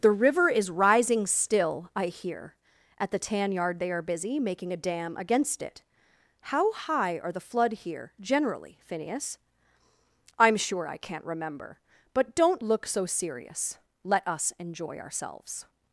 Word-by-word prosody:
The 220 - +9
river 285 - +6
is 200 -4 +2
rising 210 +4 +5
still, 180 -4 +2
I 180 - 0
hear; 175 0 -9 0.4
at 200 - -3
the 200 - -1
tan 200 -1 -1
yard 175 -1 -1
they 180 0 -3
are 170 -1 -2
busy 180 - -3
making 185 -7 -3
a - - -4
dam 170 -1 -4
against 240 +9 +1
it. - - -11 0.6
How 340 +10 +2
high 280 - -1
are 170 - -5
the 185 - -7
flood 235 +5 +1
here, 175 -6 -10
generally, 260 +2 -1
Phineas?" 200 - -6 1.0
"I'm 225 -1 +9
sure 190 -4 -1
I - - -8
can't 160 -4 -10
remember. 160 -3 -8 0.4
But 260 -2 +2
don't 335 -2 +4
look 220 -1 0
so 200 -3 0
serious. 170 -8 -3 0.3
Let 195 -1 +2
us 170 -3 0
enjoy 170 -2 -9
ourselves." - - -8
195 Hz, 155 wpm, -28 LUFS, 175-235 Hz, 1.0 s, The